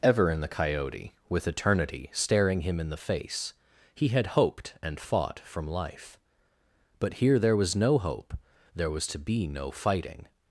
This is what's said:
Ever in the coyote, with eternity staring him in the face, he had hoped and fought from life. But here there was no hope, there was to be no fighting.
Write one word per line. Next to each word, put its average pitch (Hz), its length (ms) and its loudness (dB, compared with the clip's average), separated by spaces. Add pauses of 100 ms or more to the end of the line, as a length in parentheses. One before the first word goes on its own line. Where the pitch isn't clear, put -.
Ever 113 280 4
in 80 100 0
the 69 60 -2
coyote, 69 640 -4 (160)
with 87 180 0
eternity 85 640 0
staring 95 500 2
him 87 180 -2
in 80 100 -4
the 78 80 -6
face, - 560 -6 (400)
he 151 140 0
had 120 200 2
hoped - 540 2
and 78 180 -6
fought - 400 -2
from - 280 -8
life. 82 500 -8 (840)
But 98 160 -2
here 131 220 4
there 110 180 4
was 98 200 2
no 123 240 4
hope, 76 340 -4 (420)
there 85 140 -2
was 78 180 -4
to - 120 -8
be 101 280 -2
no 69 220 -6
fighting. - 580 -2 (240)